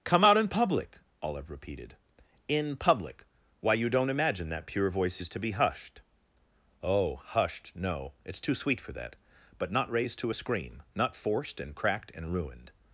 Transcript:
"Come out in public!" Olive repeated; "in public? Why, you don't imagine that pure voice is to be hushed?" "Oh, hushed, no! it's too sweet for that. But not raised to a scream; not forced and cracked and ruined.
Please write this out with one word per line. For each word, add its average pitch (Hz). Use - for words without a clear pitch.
"Come 175
out 208
in 220
public!" 190
Olive 73
repeated; 69
"in 151
public? 110
Why, 110
you 117
don't 131
imagine 135
that 80
pure 98
voice 92
is 90
to -
be 110
hushed?" -
"Oh, 87
hushed, -
no! 82
it's -
too 139
sweet -
for -
that. 58
But 90
not 107
raised 117
to 117
a 110
scream; 69
not 107
forced -
and 73
cracked 104
and 82
ruined. 64